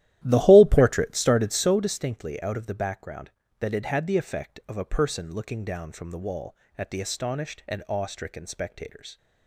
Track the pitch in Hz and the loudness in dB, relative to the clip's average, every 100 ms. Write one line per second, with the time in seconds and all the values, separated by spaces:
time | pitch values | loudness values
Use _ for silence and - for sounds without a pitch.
0 | _ _ 131 120 - 196 208 - 123 - | _ _ 0 4 10 10 12 8 6 4
1 | - - - 120 107 - 180 196 202 - | -2 0 2 2 2 0 0 0 -2 -6
2 | 135 113 80 73 98 117 110 101 98 95 | -8 -8 -10 -8 -6 -6 -8 -6 -6 -8
3 | - 71 73 _ _ _ 110 107 - 139 | -14 -16 -16 _ _ _ -4 -4 -4 -4
4 | 165 190 - 82 - - - 107 90 - | -2 -2 -2 -10 -10 -18 -12 -10 -4 -2
5 | 147 - 82 92 - 113 101 87 80 - | -2 -4 -8 -10 -8 -10 -8 -8 -10 -14
6 | 85 87 98 87 60 _ _ - 98 95 | -12 -10 -8 -8 -10 _ _ -14 -10 -8
7 | 98 - 123 135 156 - - 104 - 101 | -8 -6 -6 -6 -10 -14 -10 -10 -6 -6
8 | 98 - 82 - 85 - 87 - - - | -6 -10 -12 -12 -16 -10 -10 -8 -14 -14
9 | - - _ _ | -20 -20 _ _